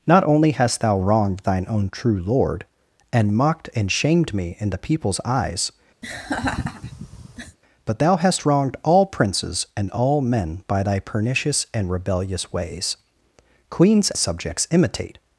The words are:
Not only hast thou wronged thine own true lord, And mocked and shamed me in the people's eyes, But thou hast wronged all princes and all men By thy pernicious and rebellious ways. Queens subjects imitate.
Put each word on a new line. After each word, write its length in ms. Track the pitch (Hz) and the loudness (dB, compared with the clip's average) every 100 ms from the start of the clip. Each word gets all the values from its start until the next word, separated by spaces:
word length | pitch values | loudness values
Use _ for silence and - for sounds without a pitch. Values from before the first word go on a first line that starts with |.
| - | 6
Not 160 | 185 | 4
only 280 | 156 151 156 | 6 4 4
hast 300 | 135 120 - | 2 0 2
thou 180 | 113 98 | 0 2
wronged 400 | 95 110 101 90 | 4 2 2 -2
thine 260 | - 92 95 | 0 -2 0
own 200 | 107 98 | -2 -2
true 320 | - 120 101 | -2 -2 0
lord, 400 | 90 131 82 76 - _ _ _ _ | 0 0 0 -2 -10 _ _ _ _
And 220 | 120 104 | 0 2
mocked 340 | 104 147 160 - | 2 2 0 -6
and 160 | 117 98 | -4 -2
shamed 420 | - 139 170 160 | -2 2 2 2
me 220 | 101 87 90 | -2 -6 -4
in 100 | 104 | -4
the 80 | 92 | -4
people's 420 | - 156 104 - | -4 -2 -2 -4
eyes, 460 | - 131 - - - _ _ _ - - - - - - - - - - - - - - - _ _ _ | -2 -2 -2 -4 -8 _ _ _ -14 -14 -8 -6 -4 -4 -8 -10 -16 -16 -18 -18 -20 -20 -20 _ _ _
But 140 | - 110 | -6 0
thou 180 | 151 185 | 2 4
hast 300 | 185 - | 2 2
wronged 320 | 147 143 135 - | 2 2 0 -2
all 220 | 151 180 | 4 4
princes 640 | 190 - 107 90 85 90 - | 4 0 0 0 -6 -8 -6
and 160 | - 98 | -6 -4
all 300 | 107 127 147 | 0 0 2
men 420 | 123 120 80 90 - | 2 0 -2 -6 -2
By 160 | 98 | -2
thy 160 | 98 98 | 0 -2
pernicious 680 | - 107 110 131 151 139 - | -2 -2 -2 -2 -2 -4 -4
and 160 | 117 90 | -4 -2
rebellious 640 | 90 95 92 95 92 - | -4 -2 -2 -2 -6 -6
ways. 440 | 92 87 85 - - _ _ _ _ _ _ _ | -6 -6 -8 -8 -8 _ _ _ _ _ _ _
Queens 420 | - 180 214 - - | 4 6 6 2 -2
subjects 500 | - 85 82 - - | -4 -4 -6 -6 0
imitate. 480 | 170 131 - 92 - _ | 2 2 -2 -10 -12 _